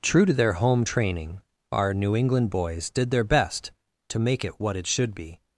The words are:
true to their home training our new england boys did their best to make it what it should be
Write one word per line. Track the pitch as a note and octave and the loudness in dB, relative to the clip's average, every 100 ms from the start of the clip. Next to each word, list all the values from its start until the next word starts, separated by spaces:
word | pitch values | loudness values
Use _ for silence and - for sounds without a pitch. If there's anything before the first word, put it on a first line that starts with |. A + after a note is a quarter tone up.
true | - E3 | 2 4
to | G3 | 4
their | C3+ A2+ | 4 2
home | F2+ B2 B2 | 2 2 2
training | A#2 - G2+ F2 D#2+ F#2+ _ _ _ | 2 0 -2 -2 -8 -12 _ _ _
our | A2+ G2 | -2 0
new | G2 G2+ | 0 0
england | A2 B2+ B2+ A2+ | 2 2 2 0
boys | F#2+ E2+ E2 - | -2 -4 -6 -6
did | - B2 | -4 0
their | B2+ | 0
best | G#2+ D3 G#2+ - - _ _ _ _ | 2 2 2 -6 -14 _ _ _ _
to | A2+ | -2
make | A2+ C3 | 0 0
it | G2 - | -4 -4
what | G#2 F#2+ | -4 -4
it | F2+ | -4
should | - A#2+ | -2 -2
be | F#2 E2 E2+ _ | -4 -14 -16 _